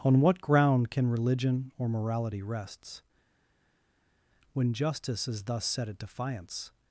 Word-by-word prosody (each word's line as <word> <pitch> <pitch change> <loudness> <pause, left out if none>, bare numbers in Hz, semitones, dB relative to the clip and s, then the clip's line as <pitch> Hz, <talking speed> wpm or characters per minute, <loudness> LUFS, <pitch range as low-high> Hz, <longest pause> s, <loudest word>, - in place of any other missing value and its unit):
On 130 -1 +7
what 180 +5 +5
ground 140 -6 +5
can 125 +2 +1
religion 130 +2 0
or 125 -3 -2
morality 115 -2 -2
rests, 105 -1 -9 1.5
when 125 -3 +1
justice 130 -4 -2
is 110 -4 -5
thus 115 0 -4
set 125 -3 -1
at 105 -3 -11
defiance? 115 -3 -7
120 Hz, 130 wpm, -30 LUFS, 110-130 Hz, 1.5 s, On